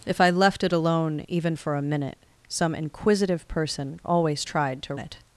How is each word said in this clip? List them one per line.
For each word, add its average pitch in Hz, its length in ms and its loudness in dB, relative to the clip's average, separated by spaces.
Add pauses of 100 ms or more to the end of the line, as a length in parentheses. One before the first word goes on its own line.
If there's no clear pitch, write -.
If 139 140 -2
I 180 120 6
left 190 320 4
it 175 100 2
alone 165 540 2
even 165 280 0
for 151 200 -4
a 143 60 -2
minute 143 360 -2 (300)
some 165 260 0
inquisitive 185 760 0
person 156 560 -4
always 165 420 0
tried 139 400 -2
to 143 160 -8
it. - 200 -12 (200)